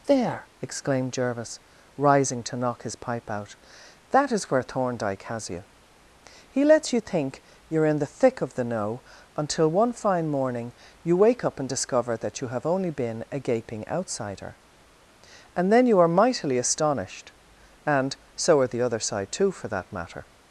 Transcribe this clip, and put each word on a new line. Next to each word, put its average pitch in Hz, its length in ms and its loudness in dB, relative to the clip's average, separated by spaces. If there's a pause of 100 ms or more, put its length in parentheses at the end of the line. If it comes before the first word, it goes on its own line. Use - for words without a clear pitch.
"There!" 220 420 0 (140)
exclaimed 131 500 -4
Jervis, 120 460 -6 (360)
rising 139 500 2
to - 120 -8
knock 123 240 -4
his 117 140 -10
pipe - 340 -8
out, 104 260 -8 (540)
"that 269 220 2
is 214 180 -2
where 131 140 2
Thorndyke 120 600 -4
has 113 240 -8
you. 87 180 -10 (840)
He 277 160 0
lets 311 260 4
you 240 80 2
think 143 440 -4 (260)
you're 156 160 2
in 151 140 2
the 147 100 -2
thick - 320 2
of 143 140 -6
the 127 80 -2
'know' 117 400 -4 (320)
until 156 340 0
one 220 240 2
fine 180 340 0
morning 127 460 -2 (300)
you 170 120 2
wake 214 280 4
up 151 160 -2
and 135 100 -4
discover 123 480 -2
that - 240 -6
you 131 60 -6
have 120 180 -6
only 180 240 -2
been 117 420 -6
a 143 80 -6
gaping 113 480 -4
outsider; 107 720 -8 (1000)
and 180 160 2
then 247 140 8
you 220 140 6
are 170 80 8
mightily 170 500 2
astonished 123 720 -2 (540)
and 139 300 0 (200)
so 156 240 4
are 131 80 4
the 120 140 -4
other 117 180 0
side, 101 320 -4
too, 196 200 0
for - 160 -12
that 98 260 -6
matter. 85 320 -10 (240)